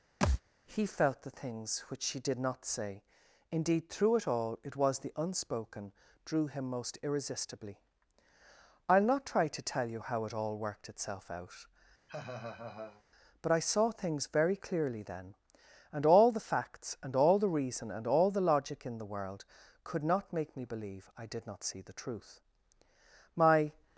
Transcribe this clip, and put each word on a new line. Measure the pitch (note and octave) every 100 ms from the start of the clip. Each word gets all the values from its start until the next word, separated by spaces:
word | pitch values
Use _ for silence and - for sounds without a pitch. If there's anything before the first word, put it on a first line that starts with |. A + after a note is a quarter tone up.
| _ _ - - _ _ _
He | - G#3
felt | - D3 B2+
the | C3+
things | - C3+ A2+ A2 - -
which | C3
she | - C#3
did | C#3 B2
not | C3 B2 -
say; | - G#2 G2 _ _ _ _ _
indeed | E3 D#3+ E3 -
through | - G#3 A3+
it | E3+
all | A#2+ A2+ A#2
it | C#3+ C3+
was | C#3 C3
the | - -
unspoken | E3+ F3+ - A2+ A2 A2 G2+ _ _ _ -
drew | D#3 D3+
him | C#3 C3
most | B2 A#2 -
irresistibly. | D3 D3 C3+ A#2+ - G#2+ G#2 G2 _ _ _ _ _ _ - - - _ -
"I'll | F#3+ G#3+
not | C#4 -
try | G#3+ D#3+
to | -
tell | - C#3+ A#2+
you | A2+
how | - A#2 A2
it |
all | A2+ A2 G#2+
worked | G#2+ G2+ -
itself | - - G2 -
out, | F2 F2 - - _ _ _ _ D3+ B2 B2 A#2 G#2+ A#2 G#2 A2 - _ _ _ _
but | D#3+
I | E3
saw | - G#3 A3+
things | - F3+ D3+ -
very | D3+ E3 G3
clearly | - F3 C#3+ A2+
then, | G2+ F#2 F#2+ - _ _ _ - _
and | D3+ D3+
all | F3+ A#3
the | G#3+
facts | - C3+ - - - -
and | C#3
all | C3 D3+ G3+
the | G3+
reason | D#3 C3 - A2+
and | G2 A2+
all | C#3+ G3
the | G3 F3+
logic | D3 C#3 D3 C3+
in | A2+
the | G#2
world | G2+ G2 G2 - - - _
could | - E3+
not | D3+ F#3+ -
make | E3+ D3+ -
me |
believe | B2 A2+ G#2 F#2+ - -
I | A#2
did | A#2 A2
not | G2
see | - F#2+
the | F#2 -
truth. | - A2 - - _ _ _ _ _ _ _ - _ -
My | D#3+ D#3+ D3+ - _